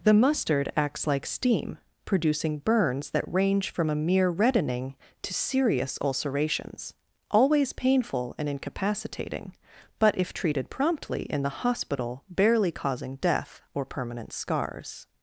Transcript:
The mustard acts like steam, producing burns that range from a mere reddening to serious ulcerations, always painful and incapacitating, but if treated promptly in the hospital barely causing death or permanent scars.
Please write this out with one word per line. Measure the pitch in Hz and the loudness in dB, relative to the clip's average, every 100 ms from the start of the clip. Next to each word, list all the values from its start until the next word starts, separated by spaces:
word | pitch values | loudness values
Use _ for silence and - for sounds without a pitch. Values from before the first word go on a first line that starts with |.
The | 214 | 6
mustard | 214 262 302 - 143 143 | 6 6 2 0 0 2
acts | - 147 - | 0 -2 -2
like | - 143 - | 0 0 -2
steam, | - 254 202 - 151 _ _ | -2 2 2 0 -10 _ _
producing | - 185 156 147 160 151 | -2 2 2 2 -2 -2
burns | 214 233 156 131 - | 0 2 2 0 -2
that | 147 - | -2 0
range | 175 196 196 - | 0 2 2 -2
from | - 156 | -2 0
a | |
mere | 151 160 190 185 | 0 2 2 2
reddening | 170 226 240 143 123 131 - - _ | 2 2 2 0 -2 -6 -10 -20 _
to | - | -8
serious | - - 262 262 139 139 - | -6 -2 0 2 2 -2 -2
ulcerations, | 143 143 143 139 156 - 50 50 - - _ _ _ | -2 -2 -2 -2 -2 -2 -6 -12 -14 -16 _ _ _
always | 208 277 302 269 | 4 4 4 0
painful | - 254 269 - 127 123 - | 0 2 2 2 -4 -4 -4
and | 147 | -4
incapacitating, | 143 - - 196 208 - - - - - - _ - - _ | -2 -6 -4 -2 -2 -6 -8 -6 -6 -8 -16 _ -20 -20 _
but | 220 - | 2 4
if | 180 | -4
treated | - 165 139 127 | -2 -2 -2 -4
promptly | - 294 330 - - - | -2 0 0 -4 -6 -2
in | 143 | -2
the | 139 - | -2 -2
hospital | 247 240 - 139 120 127 _ | -2 -2 -4 -4 -4 -8 _
barely | 175 214 233 185 | 2 2 4 0
causing | - 139 127 127 139 | -2 -4 -4 -6 -2
death | 180 147 - - _ | 0 0 -2 -18 _
or | 147 | -6
permanent | 135 - 120 120 - | -4 -4 -4 -6 -8
scars. | - - 156 - - 139 - - _ | -10 -4 -2 -2 -6 -12 -16 -20 _